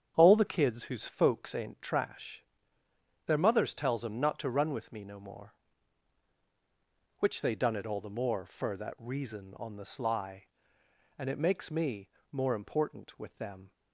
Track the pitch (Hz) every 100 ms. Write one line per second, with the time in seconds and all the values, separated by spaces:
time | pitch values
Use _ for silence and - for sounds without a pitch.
0 | _ - 170 214 - - 135 117 - 117
1 | - - 156 113 - 127 113 - - 147
2 | 113 - - - _ _ _ _ _ _
3 | _ _ - 151 185 240 143 - 139 117
4 | 110 110 147 - 139 127 156 127 - 113
5 | 101 101 101 104 107 _ _ _ _ _
6 | _ _ _ _ _ _ _ _ _ _
7 | _ _ 202 - 135 107 123 110 110 104
8 | 101 107 127 104 85 - 120 95 107 -
9 | 117 135 127 107 98 - 113 101 101 -
10 | 117 113 98 95 _ _ _ _ _ _
11 | _ - 131 147 165 185 - 156 156 104
12 | 95 _ _ 135 131 110 101 151 151 -
13 | 104 - 110 _ 107 95 95 _ _